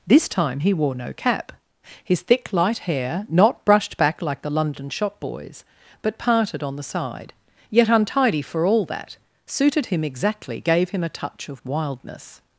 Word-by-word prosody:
This 290 - +7
time 140 -7 -1
he 195 +6 +3
wore 145 -6 0
no 125 -1 -8
cap. - - -1 0.5
His 180 -2 +1
thick 240 +5 +2
light 190 +6 +2
hair, 165 +4 -3
not 200 +9 +4
brushed 205 0 +4
back 155 +4 +2
like 145 -4 -4
the 150 - -5
London 145 -2 -2
shop 205 +7 -3
boys, - - -10 0.4
but 215 0 -2
parted 225 -10 +1
on 140 -1 -5
the 145 - -8
side, - - -6 0.4
yet 230 +1 +5
untidy 225 - +3
for 165 +3 -2
all 215 +1 +3
that, - - -9 0.3
suited 290 +1 +1
him 170 -5 -1
exactly 155 +10 -3
gave 175 +2 +2
him 185 -3 -3
a 165 - -3
touch - - -9
of 135 - -12
wildness. 140 -2 -7
175 Hz, 175 wpm, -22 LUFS, 150-215 Hz, 0.5 s, This